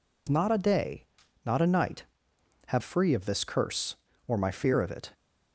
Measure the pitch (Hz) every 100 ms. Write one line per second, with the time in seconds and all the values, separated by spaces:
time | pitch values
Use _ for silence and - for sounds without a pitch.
0 | _ _ - 147 202 220 202 185 - 69
1 | _ _ _ _ - 123 170 180 120 -
2 | - _ _ _ _ _ - 123 - 175
3 | 185 117 98 101 - - - - - -
4 | _ _ - 110 95 95 135 127 90 -
5 | - _ _ _ _